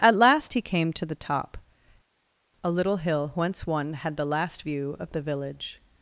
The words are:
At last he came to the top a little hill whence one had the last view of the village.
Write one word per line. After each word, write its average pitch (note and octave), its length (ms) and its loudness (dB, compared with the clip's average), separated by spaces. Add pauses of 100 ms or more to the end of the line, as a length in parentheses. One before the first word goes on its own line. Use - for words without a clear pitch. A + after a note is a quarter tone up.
At A3+ 140 8
last B3+ 380 6
he B3 80 0
came E3 320 0
to - 120 -4
the D#3 100 -6
top - 440 -6 (1040)
a F3 60 0
little F3+ 280 2
hill D3+ 380 -2
whence F3 300 -2
one D3+ 280 -2
had D3+ 240 -6
the D3+ 80 -2
last D#3 380 -4
view C#3+ 360 -4
of E3+ 120 -8
the D#3+ 120 -4
village. C#3+ 580 -6 (220)